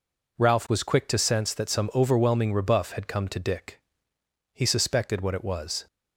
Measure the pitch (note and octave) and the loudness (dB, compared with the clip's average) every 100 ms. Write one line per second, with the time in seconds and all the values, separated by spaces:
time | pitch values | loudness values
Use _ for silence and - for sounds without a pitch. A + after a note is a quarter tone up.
0 | _ _ _ - A#2 A#2 - A2 - C#3 | _ _ _ 2 4 4 2 -2 2 0
1 | - A#2 - A2 G#2+ - A2 - G#2+ B2+ | 2 -2 0 0 -2 -6 -4 -2 0 0
2 | C3 B2 A#2+ A#2 A2 G2+ G2 A2 F2 - | 2 4 4 2 2 0 2 2 0 -10
3 | G2+ G#2 G2 G2 F#2 F2+ - - _ _ | -6 -4 -4 -4 -4 -4 -8 -20 _ _
4 | _ _ _ _ _ _ B2 A#2 - B2+ | _ _ _ _ _ _ 0 0 0 0
5 | - G2 F#2+ F#2 G2 F2 D#2 - - _ | 0 -2 -2 -4 -4 -6 -6 -10 -10 _
6 | _ | _